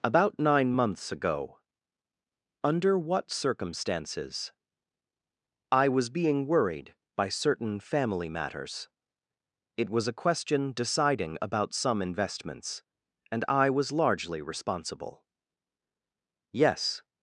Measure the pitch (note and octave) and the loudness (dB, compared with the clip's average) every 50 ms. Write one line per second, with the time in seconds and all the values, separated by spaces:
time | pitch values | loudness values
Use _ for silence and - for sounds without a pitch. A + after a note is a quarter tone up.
0 | - A#2 A2+ E3 G3 G#3 - - D3+ D3+ D3 C#3 C3 B2+ B2 B2+ B2 A2 F2+ - | 2 4 4 4 4 4 2 2 4 4 6 6 4 4 4 4 2 2 0 -4
1 | - - F#2+ C#2+ - F2 D2+ C#2+ C#2 - - _ _ _ _ _ _ _ _ _ | -8 -10 -6 -2 0 0 0 0 -4 -8 -10 _ _ _ _ _ _ _ _ _
2 | _ _ _ _ _ _ _ _ _ _ _ _ - C#3+ D#3+ F3 F3 G3 G3 F#3 | _ _ _ _ _ _ _ _ _ _ _ _ 0 0 0 2 4 2 2 2
3 | D#3 D#3 F3+ F#3+ - - - - - C3+ A2+ - G2+ F2 E2 - - - F#2 E2 | 0 0 -2 -2 -2 -4 -8 -2 0 0 0 0 -4 -6 -6 -6 -2 -2 -2 -2
4 | D2+ - - D#2 C#2 C2+ - - - - _ _ _ _ _ _ _ _ _ _ | -4 -6 -8 -8 -8 -8 -8 -10 -10 -10 _ _ _ _ _ _ _ _ _ _
5 | _ _ _ _ _ _ _ _ _ _ _ _ _ _ B2+ C3 C#3 C#3 B2+ C3 | _ _ _ _ _ _ _ _ _ _ _ _ _ _ 4 4 4 4 4 2
6 | B2 A#2+ B2+ F3 E3+ D#3 C#3+ C#3 C#3 C#3 E3+ D#3+ A#2 F#2 D#2+ C#2+ C#2 - _ _ | 0 0 -2 0 2 2 2 2 0 2 2 2 2 2 -2 -6 -10 -16 _ _
7 | _ _ _ - G2+ F#2+ - - - D3+ C#3+ - A#2 A2 G#2 G2+ - - - D3 | _ _ _ -2 -2 -2 -2 0 0 0 0 0 -2 -4 -4 -6 -6 -2 0 0
8 | C3+ A2+ G2 F2 F2 D#2+ D#2+ E2 D2+ C#2+ D2 D2 C#2 - - - - _ _ _ | 0 0 0 -2 -2 -4 -4 -4 -4 -4 -6 -8 -10 -10 -10 -12 -12 _ _ _
9 | _ _ _ _ _ _ _ _ _ _ _ _ _ _ _ - A2+ F#2 G#2+ A#2 | _ _ _ _ _ _ _ _ _ _ _ _ _ _ _ -4 -2 0 0 0
10 | G#2+ A#2+ A2+ - - F3 E3+ - - - D3+ C#3 C#3 C#3 A#2+ - B2 - - E3 | 0 -2 -6 0 0 0 0 0 0 0 0 0 0 -2 -4 -4 -4 -2 0 2
11 | D3 C#3+ C#3+ A#2+ F#2 D#2+ D#2+ - - G#2 A2 G#2+ G2+ - - - - C3 A#2 G#2 | 2 2 2 2 -2 -4 -4 -6 -4 -2 0 0 -2 -2 -4 -2 0 0 0 0
12 | F#2+ F2+ F2 G2 G2+ F2 - - - E2 C2+ B1 - - - - _ _ _ _ | -2 -2 -2 -2 -2 -2 -4 -10 -10 -10 -12 -10 -10 -12 -12 -12 _ _ _ _
13 | _ _ _ _ _ _ A2+ A#2 - - C3+ C#3 C3+ C#3 C3 C#3 C#3 - C#3 D#3+ | _ _ _ _ _ _ -4 -4 -2 0 2 4 4 4 4 2 0 0 0 2
14 | D#3+ B2+ G2+ E2+ - F2 E2 D#2 D2 C#2+ D#2+ - - - F#2+ F2 D#2+ - - - | 2 2 2 0 -2 -6 -6 -6 -6 -8 -10 -6 -4 -4 -4 -4 -4 -8 -10 -10
15 | - - - _ _ _ _ _ _ _ _ _ _ _ _ _ _ _ _ _ | -10 -14 -14 _ _ _ _ _ _ _ _ _ _ _ _ _ _ _ _ _
16 | _ _ _ _ _ _ _ _ _ _ - A2+ D3+ C3+ - - - - - - | _ _ _ _ _ _ _ _ _ _ 2 4 4 4 4 0 -4 -6 -6 -8
17 | _ _ _ _ | _ _ _ _